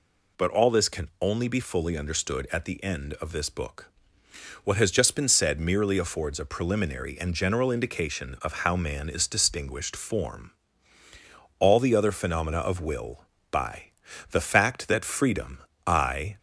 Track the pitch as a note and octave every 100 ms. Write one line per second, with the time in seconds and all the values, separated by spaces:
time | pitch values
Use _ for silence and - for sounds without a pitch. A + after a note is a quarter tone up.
0 | _ _ _ - F#2+ G#2 B2 A2+ G2 -
1 | D#2+ _ F#2 A2 A#2+ B2+ - F2+ E2 D#2+
2 | D2 D#2+ - C2 C2 F2+ - - G2 D#2
3 | C#2 - D#2 D#2 D2 - A#1+ - - _
4 | _ _ _ - - - - G2 G2+ -
5 | A#2+ - C3+ - E2 D2+ E2 G2 G#2 F#2+
6 | E2+ - D2+ D2 D2 - F2 G#2 E2+ B1+
7 | C#2 C2+ F2 E2+ F#2+ A#2 C3 A#2+ A#2+ -
8 | D#2+ - C2 C2 D#2 - F2 F2+ E2 D2
9 | D2+ B1+ - - - D#2 C2+ C#2 - -
10 | - G#2+ C2 - A#1 _ _ _ _ _
11 | - - - - - _ F#2 A2+ C3 G#2+
12 | G#2 F#2+ F#2 E2 D#2 E2+ - F2+ D#2 C2+
13 | A#1+ B1 _ _ _ D2 A#1 - - _
14 | - - - E2+ - G#2+ A2 - - -
15 | - - C3+ G2 A#1+ C2+ - _ - E2
16 | C2 C2+ E2 G2+